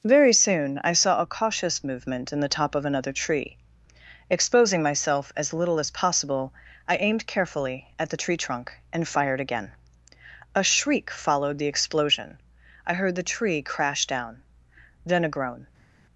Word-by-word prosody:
Very 265 +2 +7
soon 145 -10 +5
I 170 - +2
saw 180 +1 +5
a - - -3
cautious 215 -8 -2
movement 130 0 -7
in 145 - -2
the 145 -1 -1
top 145 +1 0
of 145 -1 -2
another 135 -1 -2
tree. 135 - -3 0.7
Exposing 195 0 +4
myself 145 -1 0
as 150 0 -3
little 170 0 0
as 150 - -2
possible, 140 -7 0 0.3
I 175 - +3
aimed 210 +3 0
carefully 140 -8 -4
at 160 -1 -3
the 165 - -6
tree 175 +1 -1
trunk 125 -5 -6 0.2
and 165 -1 -3
fired 140 -2 0
again. 120 -7 -5 0.8
A 195 - +3
shriek 275 +6 +3
followed 145 -1 -1
the 145 -1 -1
explosion. 145 0 +1 0.5
I 175 - 0
heard 185 0 -1
the 180 -1 -3
tree 180 -11 -1
crash 145 +1 -1
down; 120 -4 -6 0.6
then 175 -1 +1
a - - -3
groan. 135 -4 -7
150 Hz, 160 wpm, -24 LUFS, 140-180 Hz, 0.8 s, Very